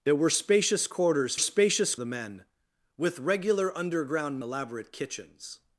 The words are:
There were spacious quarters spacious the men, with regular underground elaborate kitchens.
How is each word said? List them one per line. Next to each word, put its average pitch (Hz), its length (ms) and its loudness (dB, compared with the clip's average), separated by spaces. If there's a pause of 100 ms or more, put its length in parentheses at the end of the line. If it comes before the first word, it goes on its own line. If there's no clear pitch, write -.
There 147 120 4
were 156 160 4
spacious 202 560 2
quarters 151 540 2
spacious - 580 2
the 123 80 -6
men, 113 400 -8 (520)
with 170 220 -2
regular 190 580 0
underground 151 680 -2
elaborate 120 480 -6
kitchens. - 680 -12 (180)